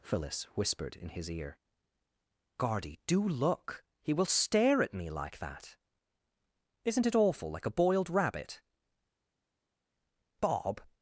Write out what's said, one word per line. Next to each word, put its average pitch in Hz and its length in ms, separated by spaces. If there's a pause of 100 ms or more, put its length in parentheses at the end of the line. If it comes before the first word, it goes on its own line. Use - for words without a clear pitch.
Phyllis 78 420 (120)
whispered 82 400
in 85 140
his 85 200
ear: 78 300 (960)
"Guardy, 101 480
do 190 180
look; 160 600 (180)
he 151 120
will 175 120
stare 240 560
at - 120
me 87 160
like 73 280
that. - 400 (1040)
Isn't 240 220
it 233 100
awful 202 360
like 80 160
a - 100
boiled 185 320
rabbit?" 165 520 (1800)
Bob 110 400 (200)